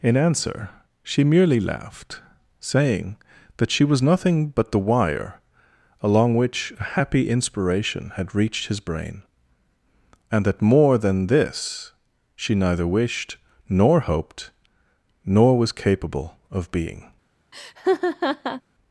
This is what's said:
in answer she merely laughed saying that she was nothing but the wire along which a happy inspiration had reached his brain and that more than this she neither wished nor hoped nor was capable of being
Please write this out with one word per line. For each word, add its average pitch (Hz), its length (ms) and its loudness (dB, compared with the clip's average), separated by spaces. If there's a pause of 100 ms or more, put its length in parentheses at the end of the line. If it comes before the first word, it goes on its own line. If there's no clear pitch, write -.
in 123 140 2
answer 147 520 -2 (340)
she - 200 0
merely 151 360 4
laughed - 600 -8 (380)
saying 107 580 -2 (400)
that 113 140 0
she - 120 2
was 143 180 2
nothing 160 460 2
but 117 240 -2
the 107 80 2
wire 98 600 0 (640)
along 110 320 4
which - 440 -2
a 107 40 -6 (140)
happy 139 320 0
inspiration 101 880 -2
had 92 180 -6
reached - 340 -2
his 104 120 -4
brain 80 420 -8 (1080)
and 104 140 0
that 101 160 -2
more 131 360 4
than 95 300 0
this - 640 -2 (460)
she - 180 -2
neither 90 320 0
wished 110 500 -4 (300)
nor 120 340 4
hoped - 500 -6 (760)
nor 117 320 4
was 117 160 0
capable 82 640 -4 (120)
of 92 220 -8
being - 400 -6 (1800)